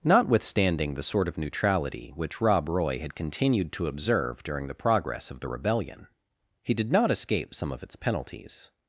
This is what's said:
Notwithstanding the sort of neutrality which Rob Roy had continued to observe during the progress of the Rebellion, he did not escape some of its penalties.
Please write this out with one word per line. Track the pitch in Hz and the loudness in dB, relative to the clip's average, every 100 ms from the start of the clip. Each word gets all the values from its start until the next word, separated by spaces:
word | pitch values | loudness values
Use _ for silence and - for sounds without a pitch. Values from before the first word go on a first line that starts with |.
Notwithstanding | 151 220 233 113 - - 95 80 76 | 6 4 6 2 4 2 2 2 0
the | 69 | -2
sort | 73 104 85 | 0 0 0
of | 80 | -2
neutrality | 76 - 104 92 69 58 60 | -6 0 2 2 0 -6 -12
which | 67 80 - | -6 -6 0
Rob | 113 95 76 | 4 4 2
Roy | 87 78 65 | 0 0 -2
had | 78 | -6
continued | - 80 - 135 117 82 | -6 -6 0 2 2 0
to | - | -2
observe | 82 71 92 107 62 62 | -4 -2 0 2 0 -6
during | - 71 | -6 -6
the | 69 | -6
progress | 67 117 107 78 58 - | -2 2 2 2 -6 -6
of | 65 | -6
the | 67 | -8
Rebellion, | 62 85 113 78 - - _ _ _ _ _ | -2 0 0 -2 -12 -20 _ _ _ _ _
he | - | -2
did | 110 110 | -2 2
not | 180 233 | 2 2
escape | 101 - 95 - | 0 0 -2 -2
some | - 78 | -4 -4
of | 65 | -6
its | - - | -10 -6
penalties. | - 92 65 - - - - _ | -2 -2 -4 -12 -10 -10 -12 _